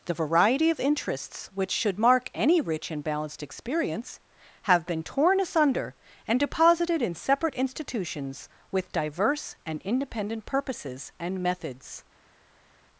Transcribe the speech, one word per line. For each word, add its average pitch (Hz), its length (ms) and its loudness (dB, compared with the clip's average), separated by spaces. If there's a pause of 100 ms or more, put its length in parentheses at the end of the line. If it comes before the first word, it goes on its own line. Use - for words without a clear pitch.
The 165 180 -2
variety 214 480 4
of 311 80 -2
interests - 720 -2
which 190 160 -2
should 190 300 -2
mark 247 340 4
any 285 280 4
rich 160 280 -4
and 151 140 -4
balanced 151 400 -4
experience 233 800 -4 (400)
have 175 240 4
been 160 180 -2
torn 370 380 2
asunder 254 520 0 (320)
and 240 140 2
deposited 330 640 4
in 170 140 -2
separate 277 400 0
institutions 185 920 -4 (240)
with 190 220 -2
diverse 175 720 -2
and 160 160 -4
independent 220 640 -4
purposes 226 720 -6
and 185 240 -4
methods. 165 600 -6 (960)